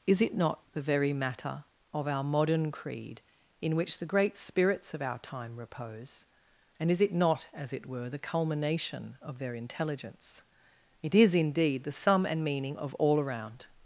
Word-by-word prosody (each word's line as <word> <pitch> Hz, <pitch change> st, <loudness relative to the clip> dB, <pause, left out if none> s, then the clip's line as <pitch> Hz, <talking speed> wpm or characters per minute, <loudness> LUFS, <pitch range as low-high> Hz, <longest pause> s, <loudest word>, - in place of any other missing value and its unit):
Is 195 Hz, +2 st, +5 dB
it 225 Hz, -, +3 dB
not 170 Hz, -7 st, +1 dB
the 155 Hz, -, -4 dB
very 145 Hz, -1 st, +2 dB
matter 135 Hz, +1 st, -4 dB, 0.3 s
of 150 Hz, -1 st, -3 dB
our 135 Hz, -2 st, -1 dB
modern 155 Hz, +2 st, +2 dB
creed -, -, -10 dB, 0.4 s
in 160 Hz, 0 st, 0 dB
which 170 Hz, +3 st, 0 dB
the 170 Hz, -, -6 dB
great 200 Hz, +3 st, +2 dB
spirits 190 Hz, -2 st, +1 dB
of 155 Hz, -, -7 dB
our 125 Hz, -3 st, -3 dB
time 120 Hz, -2 st, -10 dB
repose, 115 Hz, +1 st, -11 dB, 0.5 s
and 160 Hz, +2 st, +1 dB
is 175 Hz, +3 st, +3 dB
it 205 Hz, -2 st, +4 dB
not, 170 Hz, -2 st, +3 dB
as 140 Hz, -3 st, -9 dB
it 135 Hz, -, -7 dB
were, 125 Hz, -1 st, -7 dB
the 145 Hz, -, -7 dB
culmination 150 Hz, -6 st, -2 dB
of 150 Hz, -4 st, -11 dB
their 130 Hz, -2 st, -6 dB
intelligence? 135 Hz, +5 st, -7 dB, 0.6 s
It 155 Hz, -, -5 dB
is 210 Hz, -3 st, +9 dB
indeed 155 Hz, -5 st, +2 dB
the 145 Hz, -, -5 dB
sum 190 Hz, +5 st, +4 dB
and 160 Hz, -1 st, -1 dB
meaning 140 Hz, -1 st, -3 dB
of 145 Hz, -3 st, -7 dB
all 150 Hz, 0 st, +4 dB
around! 120 Hz, -4 st, -6 dB
150 Hz, 180 wpm, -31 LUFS, 130-165 Hz, 0.6 s, is